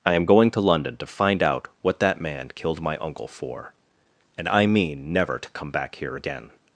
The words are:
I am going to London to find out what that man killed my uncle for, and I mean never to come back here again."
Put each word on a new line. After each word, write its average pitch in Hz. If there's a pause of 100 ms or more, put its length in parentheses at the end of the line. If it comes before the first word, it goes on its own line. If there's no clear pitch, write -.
I 87
am 85
going 107
to 110
London 80
to -
find 98
out 69 (140)
what 92
that 95
man 71
killed 80
my 78
uncle 73
for, 62 (640)
and 87
I 104
mean 80
never 82
to -
come 73
back 69
here 65
again." 67 (240)